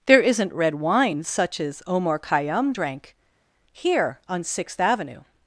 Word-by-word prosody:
There 265 -1 +10
isn't 225 -7 +1
red 160 -2 +1
wine 160 - +2
such 180 +2 -2
as 145 -2 -6
Omar 180 -4 0
Khayyam 160 - 0
drank, 140 - -6 0.6
here 350 -1 0
on 180 -2 -4
Sixth 180 +2 -5
Avenue. 235 +7 0
180 Hz, 145 wpm, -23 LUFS, 155-240 Hz, 0.6 s, There